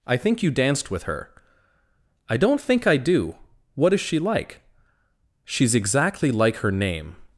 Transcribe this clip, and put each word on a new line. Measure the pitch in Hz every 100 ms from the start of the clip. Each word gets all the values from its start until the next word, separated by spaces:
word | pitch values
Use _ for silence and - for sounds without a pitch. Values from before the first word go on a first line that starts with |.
I | - 123
think | 208 233
you | 180
danced | 131 131 143 -
with | 92
her." | - 76 - - _ _ _ _ _ _ _ _ -
"I |
don't | 113 202 294
think | - 254 226
I |
do. | 147 123 175 80 - - _ _
What | - 170
is | 190
she | - 160
like?" | 180 220 - - _ _ _ _ _ _ _ _
"She's | - - 127
exactly | 117 98 135 175 196 147
like | 110 113 110
her | 107
name. | 98 98 82 76 - -